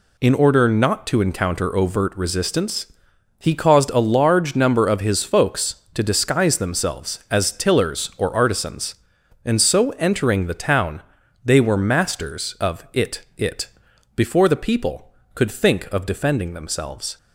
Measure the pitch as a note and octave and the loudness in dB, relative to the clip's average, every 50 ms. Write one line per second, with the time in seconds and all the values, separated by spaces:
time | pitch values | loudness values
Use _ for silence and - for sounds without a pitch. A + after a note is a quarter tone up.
0 | _ _ _ _ - B2 C3 B2+ D3 C#3+ C3+ C3+ B2 A#2 A2 G#2+ A#2+ D3 G#3+ - | _ _ _ _ 2 2 4 6 4 4 6 6 4 4 4 2 2 0 0 -4
1 | - - - A2+ G2 F#2+ - - F#2+ F2+ F2 - F#2+ F2+ - G2 F#2+ F2+ F#2 G#2 | -4 -2 0 0 0 0 -2 -2 -2 -2 -2 -2 -4 -2 0 0 0 0 0 -2
2 | G2 F#2 - F#2+ F#2 E2+ F2+ F#2 F2+ - - D#3+ F#3+ G#3+ - - - _ - _ | -2 -2 -4 -4 -6 -4 -2 -4 -4 -2 -4 -4 -4 -4 -6 -10 -10 _ -20 _
3 | _ _ _ _ _ _ _ _ - D#3+ D#3+ - - E3 D3+ C#3+ C3+ - - B2 | _ _ _ _ _ _ _ _ -2 -2 -2 2 4 6 6 6 4 2 0 0
4 | A#2 A2 A2+ B2+ C#3+ D#3 F3 F3+ E3+ C#3+ C3 C3 C3 B2+ B2 A2+ A2 F#2 G#2+ F#2+ | 2 2 2 2 4 4 4 2 0 0 0 2 2 2 4 2 2 2 0 0
5 | G2 A2 G2+ - - - - G#3+ B2+ F#2+ - - - - - _ _ _ _ - | 0 -2 -2 -2 -2 2 2 2 2 2 0 -6 -6 -6 -6 _ _ _ _ -4
6 | G#2+ G#2 G2 - - - C#3 E3+ F#3+ E3+ B2+ - G2+ F2+ F2+ - - F2 C2+ A#1+ | -2 0 0 -2 -2 -2 0 0 2 0 0 0 -2 -4 -4 -2 -4 -4 -4 -6
7 | C#2+ - - - - _ A2+ G#2 F#2+ - - - - G3 F#3 C#3 F#2+ D#2+ C#2 - | -10 -12 -12 -12 -6 _ -2 0 0 -2 -4 -2 0 2 2 2 2 0 -2 -6
8 | - - - - G#2 F2+ - A2 B2+ A#2+ G#2+ - - D#2 - C#2 - - - _ | -8 -10 -4 -4 -4 -2 0 0 0 0 0 -2 -6 -8 -8 -10 -10 -10 -12 _
9 | _ _ _ _ _ _ _ _ _ A#2+ A2+ A2 - - - F#3+ A#3 C#4 - - | _ _ _ _ _ _ _ _ _ -2 0 2 2 2 4 2 2 0 -2 -2
10 | D#3+ - G3+ - C#3+ B2 G#2 G2 F2+ F2 E2+ - - - C#3+ C3 F#2+ D#2+ D2+ - | -2 -2 0 0 0 0 0 0 -2 -4 -6 -6 -2 0 0 0 0 -2 -8 -12
11 | - _ _ _ _ _ _ _ _ A#2+ B2+ C#3 A#2+ A2 G#2+ G2 G2 G#2 B2+ D#3+ | -16 _ _ _ _ _ _ _ _ 4 4 4 6 4 2 2 2 2 0 0
12 | F#3 F3 - - E2 C#2+ D#2 - - - - - G#2+ F#2 E2+ - - - - B2+ | 0 -2 -6 -8 -10 -10 -10 -10 -10 -12 -6 -4 -4 -4 -4 -6 -14 -6 -4 -4
13 | A2 - - - - _ _ - A2 F2 - - - - _ _ _ _ _ _ | -2 -2 -6 -14 -16 _ _ -4 -4 -4 -4 -8 -14 -14 _ _ _ _ _ _
14 | _ _ _ - A#2 - - E3+ F#3+ F#3 D3+ - - - A#3 A#3+ - F2 C2 - | _ _ _ -2 -2 0 2 2 4 4 2 0 0 -4 -4 -2 -2 -6 -6 -8
15 | - - _ _ _ _ _ - - G#2+ - - - G3 A#2+ F2+ - - - G2 | -18 -20 _ _ _ _ _ -2 -2 -2 0 0 2 2 2 2 -4 -4 -4 -4
16 | F#2 - F#2+ - - D3 D3 A#2+ F2+ E2+ E2+ E2 D#2 D#2 - - D#2 C#2 C2+ - | -2 -4 -6 -2 -2 -2 0 -2 -4 -6 -8 -12 -10 -8 -8 -8 -8 -10 -12 -10
17 | - - - _ _ _ | -12 -12 -12 _ _ _